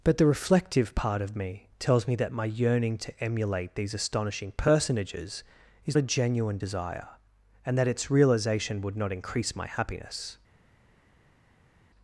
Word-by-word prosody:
But 160 Hz, -1 st, +5 dB
the 165 Hz, -, +7 dB
reflective 150 Hz, -, +3 dB
part 105 Hz, -3 st, -1 dB
of 100 Hz, +2 st, -6 dB
me 95 Hz, -1 st, -8 dB
tells 125 Hz, -4 st, +3 dB
me 125 Hz, -, +2 dB
that 125 Hz, +1 st, -2 dB
my 115 Hz, -3 st, -3 dB
yearning 115 Hz, 0 st, +1 dB
to -, -, -9 dB
emulate 100 Hz, -6 st, -2 dB
these 105 Hz, 0 st, -4 dB
astonishing 105 Hz, -1 st, -3 dB
personages 140 Hz, -10 st, +1 dB, 0.4 s
is 150 Hz, -, +1 dB
a 150 Hz, -, +6 dB
genuine 120 Hz, -4 st, 0 dB
desire, 95 Hz, -3 st, -6 dB, 0.6 s
and 125 Hz, 0 st, 0 dB
that 130 Hz, -1 st, +4 dB
its 125 Hz, -, -2 dB
realization 110 Hz, -7 st, +4 dB
would 100 Hz, 0 st, -5 dB
not 105 Hz, -2 st, -2 dB
increase 90 Hz, -1 st, -3 dB
my -, -, -6 dB
happiness. -, -, -6 dB
110 Hz, 145 wpm, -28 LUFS, 100-125 Hz, 0.6 s, the